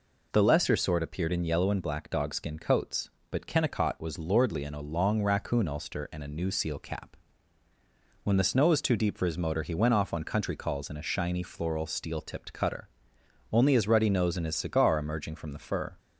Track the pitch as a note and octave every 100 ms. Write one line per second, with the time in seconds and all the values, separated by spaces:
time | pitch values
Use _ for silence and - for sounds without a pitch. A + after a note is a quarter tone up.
0 | _ _ _ G#2+ G#2 E3 - A2+ - F2
1 | D#2+ - E2 F2 E2 E2 F#2+ G2+ E2 D2
2 | - D#2+ D2 - E2 D#2 - B2+ - -
3 | - _ _ F2 - D#3+ D#3+ - D#2+ -
4 | E2 D#2 D#2+ G#2+ B2 D#2+ C#2+ D2 D2 D#2+
5 | G2 G#2+ G2+ G2+ - A#2+ E2+ D2 - D2+
6 | D2 D#2 D2 D2+ F#2 - D#2+ C#2+ - -
7 | - - _ _ _ _ _ _ _ _
8 | _ _ G2+ F#2+ F#2+ B2+ D#3 D#3 - A2
9 | G#2+ - F2+ D#2+ E2 D#2 D#2 E2+ A#2 A2
10 | G2 D#2+ D#2+ G#2+ - - - D2 D2+ D2
11 | - - F2 F2+ F2 - E2+ D#2 D#2+ -
12 | D#2+ D#2 - - - - F2+ - - _
13 | _ _ _ _ _ A2+ C#3 B2+ G2+ A2
14 | G#2+ F#2+ F2+ F2 D#2+ D#2 F2 C3 A#2+ D#2
15 | D2 D#2 D#2 D#2 D#2 C#2+ - F#2 D2+ -
16 | _